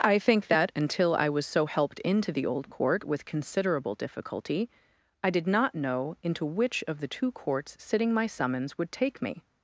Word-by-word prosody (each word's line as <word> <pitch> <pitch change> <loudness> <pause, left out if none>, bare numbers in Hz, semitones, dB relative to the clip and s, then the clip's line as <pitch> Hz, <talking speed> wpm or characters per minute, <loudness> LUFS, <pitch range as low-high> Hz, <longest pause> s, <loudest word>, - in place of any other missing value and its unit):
I 205 -1 +7
think 210 0 +4
that, 165 +2 +5
until 165 +4 +2
I 150 -2 +3
was 145 0 0
so 155 +1 +2
helped 150 -1 0
into 195 +2 +2
the 140 -5 -1
Old 140 -1 -2
Court - - +1
with 150 -1 -3
considerable 150 - -1
difficulty, 230 +3 -4 0.6
I 190 - +5
did 175 -2 +1
not 215 +6 +3
know 135 +1 -2
into 170 -2 -2
which 225 +11 0
of 155 -2 -4
the 140 - -4
two 255 - -2
Courts 140 - -4
sitting 230 +1 +1
my 225 0 +3
summons 130 - -3
would 170 0 -3
take 260 +2 -2
me. - - -6
165 Hz, 195 wpm, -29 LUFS, 145-210 Hz, 0.6 s, I